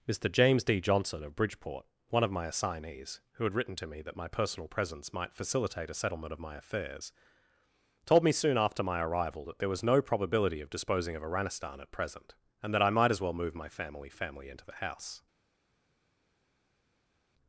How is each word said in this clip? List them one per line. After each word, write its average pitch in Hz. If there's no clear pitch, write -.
Mister 107
James 127
D. 101
Johnson, 98
of 76
Bridgeport, 101
one 117
of 104
my 87
assignees, 80
who 117
had 104
written 101
to 87
me 76
that 80
my 87
personal 92
presence 82
might 90
facilitate 98
a 78
settlement 80
of 80
my 78
affairs, 73
told 165
me 160
soon 143
after 107
my 90
arrival 82
that 76
there 98
was 92
no 127
probability 101
of 76
disposing 87
of 76
Iranistan 80
at 69
present, -
and 107
that 104
I 101
might 117
as 95
well 90
move 85
my 78
family 73
family 69
into 67
the -
house. -